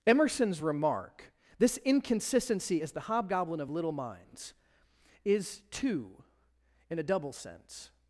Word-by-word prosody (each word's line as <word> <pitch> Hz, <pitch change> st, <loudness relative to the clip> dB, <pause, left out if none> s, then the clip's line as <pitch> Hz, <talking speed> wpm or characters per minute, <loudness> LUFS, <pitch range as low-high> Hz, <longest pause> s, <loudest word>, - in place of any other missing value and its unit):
Emerson's 240 Hz, -, +5 dB
remark, 155 Hz, -1 st, -2 dB, 0.2 s
this 245 Hz, +2 st, +5 dB
inconsistency 235 Hz, -, +2 dB
is 155 Hz, -2 st, -6 dB
the 155 Hz, 0 st, -7 dB
hobgoblin 185 Hz, -7 st, -1 dB
of 145 Hz, -1 st, -6 dB
little 165 Hz, +1 st, -2 dB
minds, 120 Hz, -, -10 dB, 0.7 s
is 205 Hz, 0 st, 0 dB
two 130 Hz, -, -4 dB, 0.7 s
in 165 Hz, -, -5 dB
a 160 Hz, -, -1 dB
double 165 Hz, -6 st, -1 dB
sense. -, -, -14 dB
185 Hz, 120 wpm, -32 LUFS, 155-230 Hz, 0.7 s, Emerson's